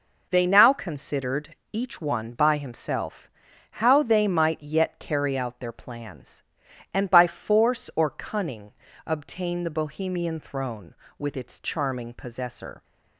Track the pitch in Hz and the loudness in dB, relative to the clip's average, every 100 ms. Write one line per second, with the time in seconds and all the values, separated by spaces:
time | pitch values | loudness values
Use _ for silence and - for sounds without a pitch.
0 | _ _ _ 180 180 196 233 277 - 143 | _ _ _ 2 6 8 8 6 -4 -4
1 | - 143 127 139 151 - _ 214 247 - | -2 -2 -2 -4 -6 -20 _ -6 -6 -6
2 | 151 120 113 120 151 151 143 120 - 127 | -2 -2 -4 0 2 2 -4 -8 -4 -2
3 | 82 - - _ _ - _ - 233 277 | -4 -8 -20 _ _ -20 _ -2 4 4
4 | 247 214 208 170 160 - 147 156 160 _ | 4 2 4 2 2 0 -2 2 2 _
5 | - 147 143 135 123 - 117 - - 117 | -4 -2 0 -2 -4 -6 -10 -8 -12 -10
6 | 113 78 - - _ _ _ - - 190 | -12 -14 -10 -12 _ _ _ -20 -4 -2
7 | 196 180 180 - - 214 226 247 - - | 6 6 6 0 2 4 4 0 -4 0
8 | 156 - - 214 175 110 104 _ - - | -2 -2 -6 -4 -4 -6 -14 _ -20 -18
9 | - 156 - - 180 175 170 156 151 - | -6 -6 -6 -6 -4 -2 -2 -2 -4 -4
10 | 190 180 170 160 - 135 131 110 90 - | -4 -2 -2 -4 -6 -4 -4 -6 -12 -20
11 | - _ 143 139 120 - - 170 139 127 | -20 _ -6 -4 -8 -8 -6 -2 -2 -2
12 | 120 120 127 117 123 - 76 - _ _ | -6 -10 -8 -6 -6 -6 -10 -12 _ _
13 | _ | _